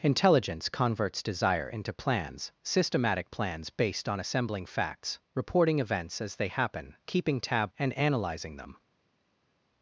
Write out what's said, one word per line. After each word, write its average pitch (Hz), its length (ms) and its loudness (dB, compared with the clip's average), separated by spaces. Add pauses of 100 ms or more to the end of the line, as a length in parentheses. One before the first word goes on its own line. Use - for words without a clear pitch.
Intelligence 135 640 4
converts 113 540 0
desire 90 480 2
into 98 240 -6
plans, 80 580 -2 (120)
systematic 117 680 2
plans 85 400 -4
based - 400 -2
on 101 100 -2
assembling 107 460 -2
facts, - 540 -4 (160)
reporting 160 420 2
events 101 440 -2
as 104 160 -6
they 104 100 0
happen, 85 480 -4 (100)
keeping 165 320 0
tab 110 400 0
and 139 200 0
analyzing 98 580 -2
them. 69 220 -14 (1040)